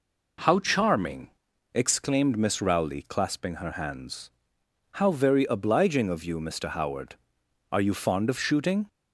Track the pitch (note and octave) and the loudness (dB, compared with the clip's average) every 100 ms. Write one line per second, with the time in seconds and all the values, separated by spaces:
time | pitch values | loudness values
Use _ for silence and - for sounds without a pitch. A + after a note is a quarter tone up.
0 | _ _ _ - - F#3 - F#3+ A3 C3 | _ _ _ -2 2 2 2 2 4 2
1 | E2 C2 B1+ _ _ _ _ - B2 - | 0 -8 -16 _ _ _ _ -2 0 -2
2 | - C#3 C#3+ A2 G#2+ - F#2+ E2+ D#2+ C#2+ | 0 2 2 2 0 0 2 2 0 -6
3 | - - F#2 - F#2 E2 E2+ C#2 D2+ C2 | -6 -4 -2 -4 -8 -6 -8 -6 -8 -8
4 | C2 - - _ _ _ _ _ _ - | -12 -14 -16 _ _ _ _ _ _ 0
5 | G3 D3 C3+ C#3 C3+ A2+ G#2+ A#2 G3 C#3+ | 0 4 4 4 2 0 2 4 4 2
6 | G2+ E2+ E2 E2 D#2+ - E2 E2 D2 C#2 | 0 -2 -4 -4 -6 -6 -6 -4 -4 -4
7 | C2 - _ _ _ _ _ G2 G2+ G2 | -12 -18 _ _ _ _ _ 0 0 0
8 | - F#2+ A2 C3 - D3 F3 G3 G#3 _ | 0 0 0 -2 0 0 0 -2 -4 _
9 | _ | _